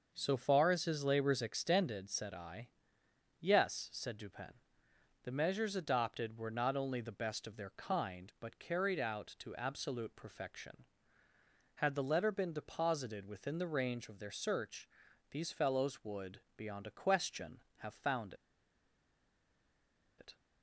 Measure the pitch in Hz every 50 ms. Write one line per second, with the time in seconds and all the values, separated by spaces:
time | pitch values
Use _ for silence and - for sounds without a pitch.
0 | _ _ _ - - - 139 127 - - 139 139 156 175 180 170 - 165 160 147
1 | 143 139 139 143 135 143 135 123 123 107 - - - - 170 196 190 139 110 98
2 | 98 101 - - 110 101 92 87 85 82 85 104 123 - _ _ _ _ _ _
3 | _ _ _ _ _ _ _ _ 151 180 202 185 120 - - - - - - -
4 | - 127 110 101 107 98 - - 95 - - - _ _ _ _ _ _ _ _
5 | _ _ _ _ - 127 127 143 151 180 190 208 220 208 196 190 156 - 135 123
6 | 117 110 - - 117 110 113 113 113 110 110 120 120 131 135 139 135 135 131 123
7 | 113 113 101 - 117 110 107 - - 113 101 113 101 98 _ - - - 190 175
8 | 123 98 90 90 92 - _ _ - 117 - _ - - 170 180 190 196 190 156
9 | 123 113 107 107 95 - - _ - 120 98 - 120 135 139 - - 143 131 120
10 | 113 107 _ - - 107 - - 95 90 - - - - - - - _ _ _
11 | _ _ _ _ _ _ _ _ _ _ _ _ _ _ _ - 156 143 139 143
12 | 135 131 151 175 196 214 196 - 190 175 156 151 - - - - 165 165 165 147
13 | 135 110 107 101 98 98 104 - - 143 151 170 180 170 156 135 127 127 123 120
14 | - - 107 101 107 104 - - - 214 202 135 110 - - - - _ _ -
15 | - - - _ _ _ - 143 165 - - - 156 135 131 131 135 143 - -
16 | _ 110 101 98 95 95 95 - _ _ _ - 110 107 101 101 98 104 _ -
17 | - 190 190 180 - - - - 85 - - 131 - _ _ - - 107 - -
18 | - 143 135 123 110 95 - - _ _ _ _ _ _ _ _ _ _ _ _
19 | _ _ _ _ _ _ _ _ _ _ _ _ _ _ _ _ _ _ _ _
20 | _ _ _ _ - - - _ _ _ _ _